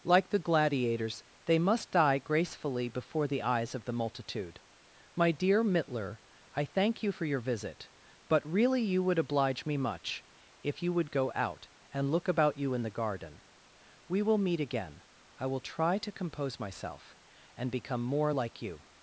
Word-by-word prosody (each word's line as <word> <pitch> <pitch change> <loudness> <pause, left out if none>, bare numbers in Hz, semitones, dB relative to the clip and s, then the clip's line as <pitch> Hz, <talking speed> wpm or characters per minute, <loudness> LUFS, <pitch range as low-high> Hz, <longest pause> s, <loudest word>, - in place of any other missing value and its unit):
Like 180 +1 +6
the 205 - +3
gladiators, 125 - +2 0.2
they 165 -1 +5
must 205 +7 +2
die 150 -6 +6
gracefully 145 -4 -1
before 145 +5 -2
the 140 -1 -2
eyes 120 0 0
of 125 - -7
the 120 - -4
multitude. 115 -1 -5 0.6
My 170 -1 +5
dear 190 +8 +4
Mittler, 125 - -1 0.4
I 145 +1 +1
thank 205 +9 +1
you 205 - +2
for 180 -3 -5
your 140 -3 0
visit; 120 -3 -5 0.4
but 155 -2 +4
really 235 - +3
you 185 -4 +2
would 180 -2 +3
oblige 140 -4 +1
me 150 -1 -1
much, 135 -1 -3 0.4
if 145 +3 -3
you 175 0 +1
would 170 -4 0
go 130 -1 +1
out - - -2 0.3
and 140 0 0
look 170 +4 +1
about 155 -5 +4
you 140 -2 -1
in 125 - -1
the 115 - -3
garden. 100 -8 -5 0.6
We 195 +4 +1
will 215 0 +4
meet 180 -4 +1
again. 145 -5 -4 0.4
I 130 - -3
will 130 0 -2
try 165 +8 0
to 210 -1 -7
compose 145 -8 -5
myself, 95 -2 -9 0.4
and 125 +1 -4
become 125 -1 -3
more 145 +5 +1
like 130 -5 -2
you." - - -9
145 Hz, 175 wpm, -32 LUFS, 125-175 Hz, 0.6 s, Like